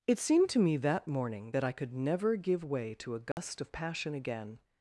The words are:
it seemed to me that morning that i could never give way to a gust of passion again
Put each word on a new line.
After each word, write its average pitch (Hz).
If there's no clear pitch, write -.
it 240
seemed 349
to 262
me 165
that 143
morning 117
that 131
i 127
could 123
never 180
give 180
way 123
to 117
a -
gust 143
of -
passion 160
again 113